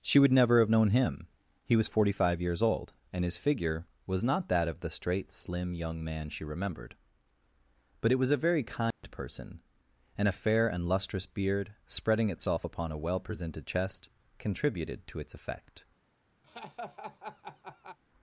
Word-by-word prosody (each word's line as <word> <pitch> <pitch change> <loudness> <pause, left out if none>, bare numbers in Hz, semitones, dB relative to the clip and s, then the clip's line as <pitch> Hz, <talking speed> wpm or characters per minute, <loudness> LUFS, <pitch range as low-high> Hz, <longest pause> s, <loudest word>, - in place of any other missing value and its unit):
She - - +5
would 140 -1 +8
never 120 -2 +7
have 110 -1 +5
known 110 -2 +5
him. 120 -9 +1 0.4
He 120 - +4
was 110 - +3
forty 105 -2 +3
five 90 -3 +2
years 90 +2 -1
old, 115 -1 +1 0.2
and 90 -1 -2
his 90 0 -1
figure 85 - -1 0.2
was 95 +2 -1
not 145 +9 +1
that 85 -2 +2
of 80 - -5
the - - -4
straight, 90 +2 -2
slim 90 0 0
young 80 -1 -5
man 80 -1 -5
she 75 +1 -7
remembered. 75 -5 -6 1.0
But 115 - +3
it 130 - +4
was 130 0 +3
a 145 +2 +2
very 170 -3 +4
kind 115 0 -4
person, - - -4 0.6
and 100 0 +2
a 95 - -1
fair 110 +1 +3
and 90 -4 -3
lustrous 95 0 0
beard, 100 +1 -2
spreading 110 -1 +2
itself - - 0
upon 85 -1 -5
a 75 - -6
well 85 +4 -2
presented 85 -7 -7
chest, 95 +2 -3 0.3
contributed - - -3
to - - -9
its - - -9
effect. - - -11
95 Hz, 165 wpm, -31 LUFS, 85-115 Hz, 1.0 s, would